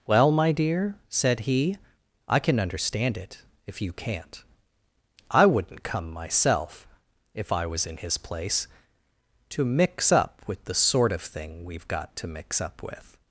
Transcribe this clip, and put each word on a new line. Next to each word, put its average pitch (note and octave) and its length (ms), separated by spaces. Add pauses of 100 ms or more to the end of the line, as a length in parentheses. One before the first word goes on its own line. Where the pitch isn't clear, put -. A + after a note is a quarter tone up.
"Well, A#2+ 240
my D#3+ 200
dear," E3 440 (140)
said B2 320
he, C#3 360 (500)
"I C3 120
can C3+ 200
understand G#2 580
it, - 240 (260)
if - 140
you F#2 120
can't. - 500 (880)
I D#3+ 160
wouldn't B2 380
come E2 280
myself, E2 760 (460)
if - 180
I F2 140
was E2 200
in D#2+ 120
his E2+ 200
place, - 500 (840)
to C#3+ 160
mix C#3+ 460
up C#3 360
with - 180
the - 80
sort A#2+ 380
of F2 100
thing D#2+ 440
we've E2+ 220
got D#2 300
to - 100
mix D#2 320
up - 220
with." - 360 (140)